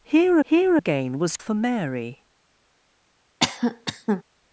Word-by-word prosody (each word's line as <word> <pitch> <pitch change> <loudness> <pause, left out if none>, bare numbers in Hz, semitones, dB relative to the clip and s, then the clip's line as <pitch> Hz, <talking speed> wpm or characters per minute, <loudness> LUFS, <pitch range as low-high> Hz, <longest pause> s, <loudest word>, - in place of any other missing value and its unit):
Here 335 +2 +5
here 340 +4 +4
again 135 - 0
was 170 -1 -1
for 220 - -5
Mary. 145 - -3
215 Hz, 80 wpm, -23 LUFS, -, -, Here